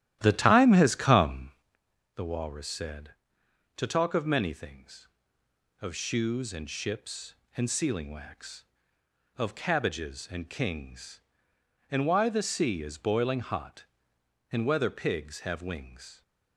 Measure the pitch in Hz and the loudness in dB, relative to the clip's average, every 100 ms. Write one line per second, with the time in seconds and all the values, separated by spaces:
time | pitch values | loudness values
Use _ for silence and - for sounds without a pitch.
0 | _ _ 107 101 - 226 262 185 143 - | _ _ 4 6 8 10 10 10 8 4
1 | - 117 76 65 65 _ _ _ _ _ | 6 6 6 -2 -14 _ _ _ _ _
2 | _ - 87 82 78 73 73 - 82 73 | _ -10 -6 -4 -6 -8 -10 -8 -8 -10
3 | 73 _ _ _ _ _ _ - 123 165 | -16 _ _ _ _ _ _ -8 -2 0
4 | 170 175 151 143 90 76 73 69 65 - | 0 0 0 0 0 -6 -14 -16 -20 -20
5 | - _ _ _ _ _ _ _ 101 78 | -20 _ _ _ _ _ _ _ -10 -8
6 | - 120 113 120 120 85 76 - - 107 | -4 -2 -2 -4 -6 -10 -10 -8 -6 -6
7 | - - - _ _ - 120 - 156 95 | -10 -14 -16 _ _ -4 -4 -2 -2 -2
8 | 73 76 73 - - - _ _ _ _ | -6 -12 -14 -16 -18 -18 _ _ _ _
9 | _ _ _ - 110 - - 160 104 82 | _ _ _ -6 -6 -4 -2 0 0 -4
10 | 76 69 - 87 85 - 117 80 65 64 | -10 -10 -10 -10 -8 -4 -4 -4 -10 -16
11 | - - _ _ _ _ _ _ _ 135 | -20 -20 _ _ _ _ _ _ _ -2
12 | 143 185 226 214 190 - 147 87 76 76 | 2 2 2 0 -4 -2 -2 -2 -6 -4
13 | 107 110 120 131 113 85 69 - - _ | 0 0 0 -2 -4 -6 -8 -20 -20 _
14 | _ _ _ _ _ 120 117 156 113 - | _ _ _ _ _ -2 0 0 0 -2
15 | 147 85 73 - 92 85 90 80 65 64 | -4 -4 -6 -10 -6 -6 -6 -8 -10 -20
16 | - - _ _ _ | -20 -20 _ _ _